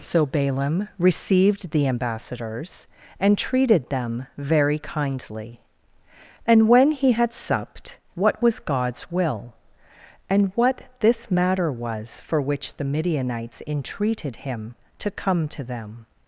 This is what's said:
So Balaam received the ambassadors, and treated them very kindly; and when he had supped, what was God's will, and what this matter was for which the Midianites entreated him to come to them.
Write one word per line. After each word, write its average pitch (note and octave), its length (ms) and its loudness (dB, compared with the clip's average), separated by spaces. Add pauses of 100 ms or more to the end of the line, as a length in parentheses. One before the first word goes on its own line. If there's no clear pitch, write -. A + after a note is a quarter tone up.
So D#3+ 240 0
Balaam C#3 720 -2
received F#3 720 2
the C#3+ 140 2
ambassadors, A#2+ 1000 -6 (320)
and G3+ 180 4
treated A#3 520 2
them B2 380 -2 (100)
very D3 420 2
kindly; A#2 800 -6 (880)
and A3 200 6
when B3+ 240 6
he C4+ 200 2
had A#3 220 0
supped, - 640 -4 (160)
what F#3+ 280 0
was A#3 180 2
God's B2+ 500 -2
will, C3 440 -2 (760)
and G3 260 2
what B3 280 0 (180)
this A3+ 300 2
matter F3+ 420 2
was A#2 480 -6
for D#3 200 0
which C#3 360 -4
the C#3+ 80 -6
Midianites C3+ 840 -2
entreated D3+ 720 -4
him A#2 380 -8 (240)
to G#3+ 120 -4
come E3+ 380 0
to - 160 -8
them. A2+ 420 -10 (220)